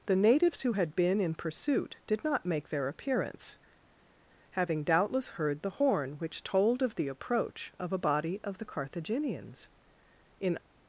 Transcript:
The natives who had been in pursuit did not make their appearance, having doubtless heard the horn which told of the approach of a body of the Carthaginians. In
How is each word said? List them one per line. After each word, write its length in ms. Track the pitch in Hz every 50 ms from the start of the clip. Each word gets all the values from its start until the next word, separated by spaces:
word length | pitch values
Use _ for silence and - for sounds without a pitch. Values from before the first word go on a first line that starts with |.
| _
The 80 | - 190
natives 460 | 190 202 220 254 302 349 349 - -
who 120 | - 247
had 240 | 220 202 180 156 -
been 240 | - 175 175 190 214
in 160 | 190 160 165
pursuit 600 | - - 160 - - - 294 285 202 - - - - _
did 160 | - 214 220 -
not 220 | 302 302 - -
make 240 | 180 165 151 - -
their 180 | 156 143 135
appearance, 680 | 135 151 - - 277 262 214 135 - - - - - - - _ - - _ _ _ _ _ _ _ _ _ _ _ - _ - _
having 320 | - 190 180 165 160 156 147
doubtless 460 | 160 160 165 202 - - 262 254 -
heard 320 | - - 156 151 143 147
the 160 | - 196 -
horn 380 | - 285 277 214 156 135 131 147
which 300 | 139 165 160 - - -
told 380 | - - 190 202 226 247 254
of 140 | 269 233 -
the 120 | - 151
approach 640 | 139 135 _ - - 240 226 160 - - - - - -
of 140 | - 180 165
a 80 | 190 180
body 400 | - 156 147 151 147 165 180 202 -
of 140 | 202 190
the 80 | - 214
Carthaginians. 1000 | - - 165 139 139 - 175 160 - 220 285 302 277 170 113 110 113 123 - - - _ _ _ _ _ _ _ _ _ _ _ _ _ _
In 180 | 196 185 170 - _ _ _ _ _